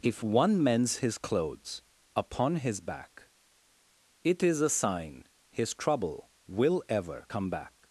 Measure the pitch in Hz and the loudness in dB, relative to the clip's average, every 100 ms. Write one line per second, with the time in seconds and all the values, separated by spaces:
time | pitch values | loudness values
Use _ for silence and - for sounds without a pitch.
0 | 123 - 110 110 180 202 139 117 123 - | 0 -2 2 4 4 4 4 4 2 0
1 | 123 - - 101 78 60 - - _ _ | -2 -4 -2 -2 -2 -6 -14 -16 _ _
2 | _ - - - 131 170 127 98 90 71 | _ -4 -4 -2 0 0 -2 -4 -8 -10
3 | - - - _ _ _ _ _ _ _ | -12 -20 -20 _ _ _ _ _ _ _
4 | _ _ 160 180 180 156 151 - 113 90 | _ _ -2 2 2 4 2 2 0 -2
5 | 80 64 - _ _ - 113 - - 143 | -6 -14 -20 _ _ -4 -4 -2 0 0
6 | 87 71 - _ - 95 139 180 - 107 | -2 -6 -14 _ -8 0 2 2 0 -2
7 | 87 65 - 110 95 85 73 _ _ | -2 -12 -8 -4 -4 -4 -8 _ _